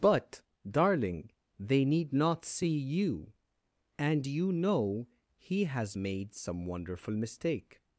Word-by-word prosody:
"But, -, -, +4 dB, 0.3 s
darling, 115 Hz, -, +3 dB, 0.3 s
they 135 Hz, +7 st, +4 dB
need 150 Hz, +1 st, +2 dB
not 160 Hz, +4 st, +3 dB
see 165 Hz, -4 st, 0 dB
you. 150 Hz, -, -1 dB, 0.6 s
And 145 Hz, -1 st, +2 dB
you 165 Hz, +7 st, 0 dB
know 145 Hz, -, +1 dB, 0.3 s
he 195 Hz, +2 st, 0 dB
has 115 Hz, -, -3 dB
made 100 Hz, +1 st, -4 dB
some 90 Hz, -1 st, -6 dB
wonderful 90 Hz, +3 st, -6 dB
mistake." 120 Hz, +8 st, -4 dB
135 Hz, 120 wpm, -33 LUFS, 100-165 Hz, 0.6 s, But